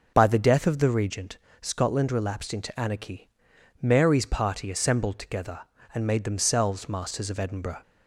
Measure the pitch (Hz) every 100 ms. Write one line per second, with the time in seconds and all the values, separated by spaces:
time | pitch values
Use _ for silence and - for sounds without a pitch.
0 | _ - 110 113 113 135 - 147 139 117
1 | 101 - 90 - _ _ - - 120 127
2 | 135 123 104 101 - 101 - - 113 104
3 | - 90 _ _ _ _ _ _ 123 123
4 | 165 143 - - 107 95 98 92 - 123
5 | 107 95 - 104 87 87 - _ - 120
6 | 110 110 104 101 - 120 104 95 - 98
7 | 85 - 98 101 95 98 90 82 _ _